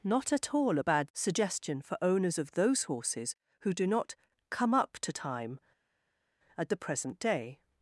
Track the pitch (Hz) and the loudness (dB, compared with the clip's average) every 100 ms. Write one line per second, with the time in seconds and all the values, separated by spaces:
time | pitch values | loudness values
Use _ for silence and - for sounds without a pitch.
0 | 196 240 - 285 - 294 262 151 151 151 | 2 0 2 0 2 2 4 2 4 2
1 | 143 - - 170 196 - - 135 - - | 2 -2 0 2 0 -2 -4 -6 -4 -2
2 | 180 190 185 165 147 - 214 269 - 123 | 2 2 2 0 -2 2 2 2 -2 -4
3 | - - 120 - _ _ 202 180 185 226 | -4 -6 -8 -10 _ _ -4 0 2 2
4 | - - _ _ _ - 240 262 - - | 0 -12 _ _ _ -2 2 2 0 -4
5 | - - 147 123 117 135 _ _ _ _ | -8 -6 -6 -4 -6 -10 _ _ _ _
6 | _ _ _ _ _ - - 196 - 143 | _ _ _ _ _ -6 -2 -2 -2 -4
7 | 135 180 233 165 117 139 _ _ | -4 -4 -2 -2 -4 -14 _ _